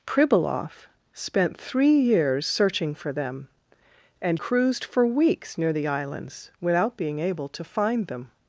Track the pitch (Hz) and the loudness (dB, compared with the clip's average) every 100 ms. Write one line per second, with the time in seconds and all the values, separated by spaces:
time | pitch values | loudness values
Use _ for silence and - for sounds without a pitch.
0 | - - 294 196 151 131 160 - - _ | 0 2 4 4 2 -4 -6 -14 -20 _
1 | _ - - 196 180 - - 254 285 294 | _ -14 -4 0 0 -2 -6 2 4 4
2 | 240 202 143 131 151 - 202 - 156 147 | 4 4 2 0 -2 0 0 2 -4 -4
3 | 156 135 131 135 139 _ _ _ _ _ | -6 -4 -4 -8 -14 _ _ _ _ _
4 | _ _ 180 165 - 247 254 247 - 254 | _ _ -2 -2 0 2 2 0 -2 0
5 | 240 247 320 - - - 160 156 147 143 | 2 4 2 2 -6 -2 0 0 -2 -2
6 | 139 143 135 - - _ 175 170 220 - | -4 -8 -10 -14 -20 _ 0 2 0 -2
7 | 156 151 175 165 143 - 165 - 208 240 | -4 -2 -4 -4 -8 -10 -6 -2 0 0
8 | 190 123 123 _ | -4 -8 -12 _